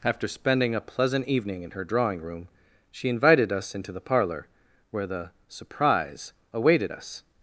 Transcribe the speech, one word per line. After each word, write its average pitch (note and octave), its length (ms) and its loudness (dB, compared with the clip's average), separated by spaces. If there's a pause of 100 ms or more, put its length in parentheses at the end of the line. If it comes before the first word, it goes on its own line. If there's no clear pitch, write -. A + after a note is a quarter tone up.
After A#2+ 240 0
spending B2+ 460 2
a G#2+ 80 -2
pleasant C3 460 0
evening G2+ 340 -2
in E2+ 100 -10
her F#2+ 120 -8
drawing G2+ 380 0
room, E2+ 260 -8 (420)
she - 200 -6
invited B2 420 6
us G2 240 -6
into G2 160 -8
the F2+ 100 -10
parlor, F2+ 460 0 (420)
where G2+ 160 -4
the F2+ 240 -8 (180)
"surprise" F2 880 -2 (200)
awaited A#2 400 4
us. - 320 -14 (200)